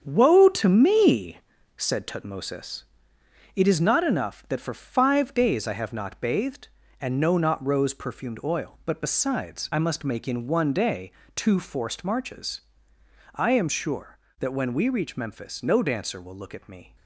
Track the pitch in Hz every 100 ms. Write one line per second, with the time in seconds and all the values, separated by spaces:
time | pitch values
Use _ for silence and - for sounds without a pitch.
0 | 143 151 269 370 381 381 190 196 302 440
1 | 381 117 87 - _ _ _ - - 113
2 | - - 104 98 - 90 - - _ _
3 | _ _ _ _ - - 190 170 170 269
4 | 349 165 107 - _ 131 - 117 - -
5 | 269 285 285 - 247 120 113 101 110 110
6 | 98 - 113 147 226 - - _ _ _
7 | 131 131 160 180 156 - 135 139 139 -
8 | 131 - 123 110 147 165 107 - - -
9 | 147 - 277 226 87 - - 156 165 151
10 | 143 117 131 120 120 165 156 139 226 104
11 | 92 _ - - 220 190 - 139 113 -
12 | 180 240 254 - - - _ _ _ _
13 | _ _ - - 180 254 165 - 160 113
14 | - - _ _ 135 135 127 123 247 247
15 | 151 - 113 - 92 - 123 220 165 113
16 | - 95 90 95 98 101 - 92 87 _